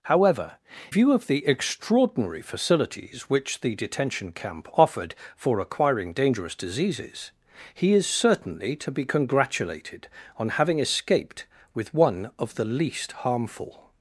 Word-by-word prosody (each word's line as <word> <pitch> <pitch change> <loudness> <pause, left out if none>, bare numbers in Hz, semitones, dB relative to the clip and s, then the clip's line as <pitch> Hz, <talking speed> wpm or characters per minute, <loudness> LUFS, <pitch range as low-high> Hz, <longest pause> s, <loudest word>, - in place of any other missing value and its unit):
However, 190 -1 +4 0.4
view 235 +8 +5
of 250 -5 +2
the 140 0 0
extraordinary 145 - +1
facilities - - -1
which 135 0 0
the 125 -4 -2
detention 105 -5 -4
camp - - -10
offered - - +4 0.2
for - - 0
acquiring 85 - 0
dangerous 115 -11 0
diseases, - - -5 0.4
he 185 +3 +2
is 200 -3 +5
certainly 205 - +1
to - - -7
be 140 0 -3
congratulated 135 -2 -1 0.3
on 110 0 -3
having 155 +1 +3
escaped 130 - 0 0.3
with 110 -2 -6
one 130 - +3
of 115 -1 -5
the 115 - -2
least 130 +6 -3
harmful. 120 -3 -5
135 Hz, 130 wpm, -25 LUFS, 115-165 Hz, 0.4 s, view